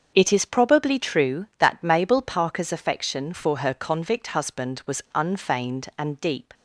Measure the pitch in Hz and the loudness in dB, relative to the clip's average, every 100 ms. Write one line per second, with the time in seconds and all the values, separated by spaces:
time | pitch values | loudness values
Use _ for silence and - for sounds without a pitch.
0 | _ - 185 196 - - 233 294 285 269 | _ 2 4 2 2 2 4 4 4 -2
1 | - 160 131 143 202 _ 143 - 170 165 | 0 0 0 -2 -10 _ 2 2 2 2
2 | 180 170 - 185 170 - 170 165 - - | 4 2 2 -2 -2 -2 -4 -4 -4 -4
3 | - 139 143 175 160 143 135 131 - 160 | -6 -6 -6 -4 -2 0 -2 -4 -2 -2
4 | 165 233 - 160 - - 127 131 - 135 | -2 -4 -2 -4 -4 -6 -6 -6 -6 -8
5 | - 151 165 196 - 127 123 131 - - | -4 -2 -2 -2 -2 -2 -2 -6 -8 -6
6 | 151 143 175 143 - - | -6 -2 -4 -4 -8 -20